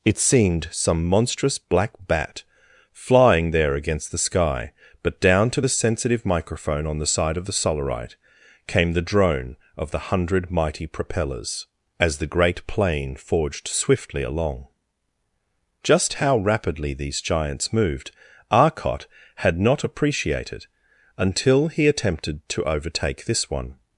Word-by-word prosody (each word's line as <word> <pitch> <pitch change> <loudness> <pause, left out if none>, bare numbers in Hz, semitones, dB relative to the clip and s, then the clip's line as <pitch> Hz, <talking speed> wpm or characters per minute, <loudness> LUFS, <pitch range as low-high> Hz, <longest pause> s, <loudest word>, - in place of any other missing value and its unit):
It 110 - +3
seemed 90 - +4
some 85 -1 0
monstrous 120 +8 +1
black - - 0
bat - - -2 0.5
flying 120 -11 +5
there 80 -4 +2
against 75 +2 -4
the - - -7
sky, - - 0 0.3
but - - -3
down 100 +5 +5
to 145 - -1
the 135 -2 +1
sensitive 120 -1 +1
microphone 80 -4 -3
on 75 0 -4
the 75 - -4
side 80 +2 +1
of 90 - -6
the 100 - -7
Solarite 70 -8 -2 0.5
came 85 0 +2
the 90 - +1
drone 85 -10 +1 0.2
of - - -7
the - - -6
hundred 90 -1 -1
mighty 80 -2 -2
propellers - - -6 0.3
as 80 -5 +2
the 80 - -4
great 85 +2 +1
plane 75 - -2
forged 75 -4 -3
swiftly - - 0
along. 70 -3 -5 1.2
Just - - +4
how 140 -1 +3
rapidly 105 -9 -1
these 70 +1 -5
giants 75 - -2
moved, 100 - -1 0.4
Arcot - - +3 0.3
had 85 - +1
not 125 +9 +3
appreciated 145 -2 -2 0.5
until 130 - +3
he 155 -1 +1
attempted 85 - -1
to - - -2
overtake 75 -2 -3
this - - 0
one. 65 -1 -7
85 Hz, 140 wpm, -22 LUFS, 75-110 Hz, 1.2 s, flying